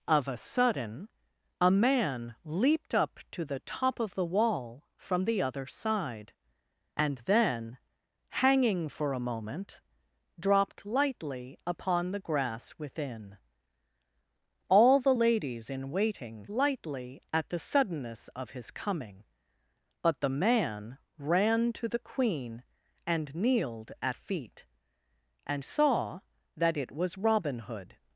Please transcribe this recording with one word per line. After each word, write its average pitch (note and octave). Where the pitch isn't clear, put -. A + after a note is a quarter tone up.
Of D3
a B2+
sudden D#3
a F3+
man F#3+
leaped A3
up E3+
to -
the C#3
top -
of A3
the F#3
wall E3
from F#3
the A3
other C3+
side, C#3+
and C#3+
then, C3
hanging A#3+
for D3
a B2+
moment, A#2+
dropped G3
lightly E3+
upon F3+
the G3
grass C3
within. A#2+
All B3
the C4
ladies G#3+
in C3+
waiting C3+
lightly E3
at D#3+
the F3
suddenness D#3+
of C3
his B2
coming, A2
but E3
the C#3
man C3+
ran G#3+
to -
the A#3+
Queen C3
and D#3
kneeled D#3+
at B2+
feet, -
and C#3+
saw E3
that D#3+
it C#3
was F3
Robin F#3
Hood. G2+